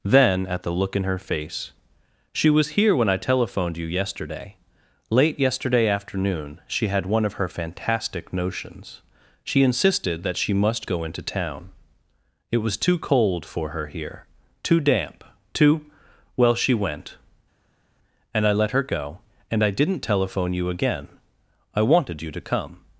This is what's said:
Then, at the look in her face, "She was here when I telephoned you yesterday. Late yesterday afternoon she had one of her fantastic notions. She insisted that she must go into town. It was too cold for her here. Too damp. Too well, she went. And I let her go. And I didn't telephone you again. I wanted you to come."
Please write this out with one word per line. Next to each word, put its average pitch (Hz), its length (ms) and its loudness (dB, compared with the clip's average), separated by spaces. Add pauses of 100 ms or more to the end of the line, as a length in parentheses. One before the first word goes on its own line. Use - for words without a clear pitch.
Then, 101 440 4
at 90 160 -4
the 87 80 -2
look 92 240 0
in 95 80 0
her 95 160 0
face, - 540 -6 (600)
"She - 160 2
was 151 200 4
here 208 260 2
when 117 140 4
I 95 80 4
telephoned 98 600 0
you 82 80 -4
yesterday. 85 680 -6 (560)
Late 143 260 0
yesterday 123 500 0
afternoon 95 800 -4
she - 200 -4
had 98 180 -2
one 107 200 0
of 101 80 -4
her 90 160 -4
fantastic - 840 -6
notions. - 680 -6 (420)
She - 180 2
insisted 123 640 2
that 92 140 -2
she - 160 0
must 104 340 2
go 85 180 -2
into 80 180 -6
town. 85 500 -6 (800)
It 120 80 0
was 110 200 0
too 180 200 2
cold 101 460 2
for 78 260 -4
her 78 180 -6
here. - 380 -10 (380)
Too 165 160 4
damp. 117 440 0 (300)
Too 151 320 4 (520)
well, 120 180 6
she - 180 0
went. 85 420 -4 (1160)
And 107 120 2
I 107 60 6
let 104 200 2
her 131 120 0
go. 78 360 -4 (300)
And 110 140 2
I 104 80 2
didn't 151 300 0
telephone 95 520 0
you 90 160 0
again. 90 380 -2 (680)
I 110 100 2
wanted 123 380 2
you 80 100 -6
to - 100 -8
come." 85 400 -6 (200)